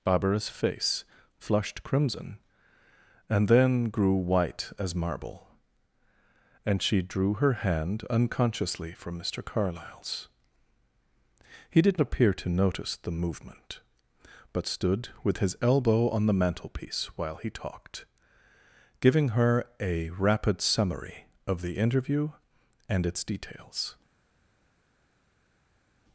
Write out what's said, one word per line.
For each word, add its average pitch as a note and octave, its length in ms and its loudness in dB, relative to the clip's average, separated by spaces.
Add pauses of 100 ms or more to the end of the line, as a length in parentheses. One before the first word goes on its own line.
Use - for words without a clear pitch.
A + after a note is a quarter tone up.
Barbara's F#2+ 460 2
face - 560 -4 (320)
flushed - 460 -2
crimson, G#2 560 -2 (880)
and G#2 180 4
then B2 380 6
grew G2+ 300 2
white F2+ 640 0
as F2+ 160 -4
marble; E2 520 -6 (1200)
and G2 160 0
she G2 200 2
drew F#2+ 340 0
her B2+ 180 2
hand F#2 560 -2
unconsciously A2+ 840 -2
from F2 240 -10
Mister - 260 -8
Carlyle's. - 840 -6 (1400)
He E3 120 6
did F#3 200 2
appear B2 340 4
to - 140 -6
notice F2+ 480 0
the - 140 -8
movement, - 680 -6 (720)
but F2+ 140 -2
stood G2 440 0 (120)
with G2 160 2
his F#2+ 220 0
elbow A#2+ 480 4
on G#2+ 180 0
the G#2+ 80 4
mantelpiece - 720 -2 (100)
while D#2+ 200 -6
he A2 140 -6
talked, - 560 -14 (920)
giving C#3 300 4
her A#2+ 380 2 (120)
a E2+ 300 -2
rapid G2 520 0
summary - 640 -2 (200)
of F2+ 140 -2
the F2 160 -6
interview C3+ 540 0 (580)
and F#2 160 0
its E2+ 180 -2
details. - 720 -10 (2250)